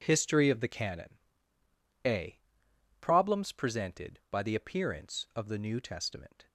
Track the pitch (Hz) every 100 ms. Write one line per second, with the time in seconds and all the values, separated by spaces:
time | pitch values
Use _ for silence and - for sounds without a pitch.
0 | - 156 - 151 143 117 117 - 104 85
1 | - - _ _ _ _ _ _ _ _
2 | 123 104 80 - _ _ _ _ _ _
3 | - 170 196 202 196 - 127 113 95 -
4 | - - _ 101 101 107 - 185 175 78
5 | 76 - - - 104 107 107 117 - 85
6 | - - 65 - -